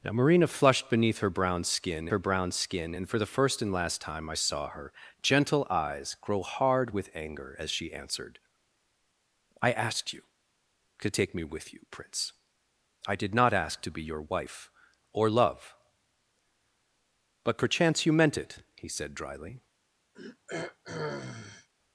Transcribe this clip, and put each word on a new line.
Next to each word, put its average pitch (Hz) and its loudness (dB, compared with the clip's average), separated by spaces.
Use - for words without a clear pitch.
Now 95 -4
Marina 147 6
flushed - 6
beneath 113 4
her 104 2
brown 90 2
skin 82 -4
her 101 2
brown 92 0
skin, 85 -4
and 90 -6
for 117 0
the 107 0
first - 0
and 104 -2
last 87 -2
time 78 -8
I 78 -8
saw 73 -4
her 71 -14
gentle 143 2
eyes 73 -2
grow 101 -2
hard 131 0
with 101 -4
anger 73 -10
as 78 -6
she 80 -6
answered: - -10
"I 123 4
asked - -4
you - -18
to 107 -2
take 101 0
me 85 -4
with 76 -10
you, - -20
prince; - -10
I 101 0
did 98 -2
not 120 6
ask 87 0
to 90 -8
be 80 -8
your 78 -6
wife 76 -6
or 110 2
love." 107 2
"But 117 2
perchance 160 2
you 160 4
meant 156 6
it," - -8
he - -14
said 71 -8
dryly. 76 -10